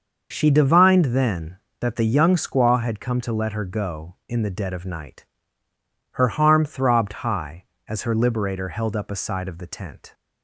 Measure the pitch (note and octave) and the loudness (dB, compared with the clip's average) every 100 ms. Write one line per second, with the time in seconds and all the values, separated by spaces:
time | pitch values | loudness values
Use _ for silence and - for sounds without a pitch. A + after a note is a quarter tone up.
0 | _ _ _ - D3+ C#3+ C#3 E3+ F#3 F#3 | _ _ _ 0 4 4 6 6 6 6
1 | C#3 B2 B2+ F2+ D#2+ F2+ _ _ B2 - | 4 2 0 -2 -6 -12 _ _ -4 0
2 | A2+ C3 E3+ F#3 - C3+ A#2+ B2 A#2 G#2 | 0 4 4 2 0 2 2 2 0 -4
3 | - B2 A#2+ A2 A2 G#2 F#2+ G#2 F#2+ D#2 | -4 -4 -2 -2 -2 -4 -4 -4 -4 -6
4 | E2+ - _ A#2+ G#2 F2+ F#2+ F2+ F#2 E2 | -10 -16 _ -2 -2 -2 -4 -4 -6 -8
5 | D2 - _ _ _ _ _ _ _ _ | -10 -18 _ _ _ _ _ _ _ _
6 | _ - B2+ B2+ D#3 D#3 D#3 - C3 A#2+ | _ -2 -2 2 4 4 2 0 2 2
7 | G#2 - A#2+ G2 D2+ E2 _ _ - G#2+ | 0 -6 -4 -4 -6 -14 _ _ -8 -6
8 | A#2+ A2 A#2+ A2+ G2+ F#2+ F#2 F2 A2+ G#2 | -2 2 2 0 -2 -2 -6 -4 -4 -4
9 | G2+ G2+ - F#2+ F#2 E2+ F2 - F2 - | -6 -8 -4 -4 -6 -8 -12 -10 -10 -12
10 | - _ _ _ | -20 _ _ _